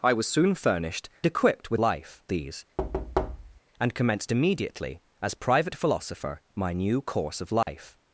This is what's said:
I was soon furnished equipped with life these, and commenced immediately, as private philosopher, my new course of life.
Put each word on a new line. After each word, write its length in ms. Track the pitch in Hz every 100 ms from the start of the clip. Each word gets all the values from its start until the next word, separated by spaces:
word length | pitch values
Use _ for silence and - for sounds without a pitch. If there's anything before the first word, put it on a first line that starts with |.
I 100 | 123
was 140 | 117 113
soon 280 | 151 185
furnished 540 | 185 123 90 82 - - _
equipped 460 | 170 - 240 - -
with 100 | 113
life 440 | 113 80 - - -
these, 380 | 87 69 - - - - - - - - - - - _ _
and 160 | 120
commenced 360 | - 123 104 -
immediately, 720 | 120 170 160 85 - 67 67 _ _
as 120 | 104
private 400 | - - 135 160
philosopher, 680 | - 160 95 - - 71 71 _
my 180 | - 92
new 280 | 87 98 127
course 400 | - 104 76 -
of 120 | 90
life. 440 | 110 113 71 - _ _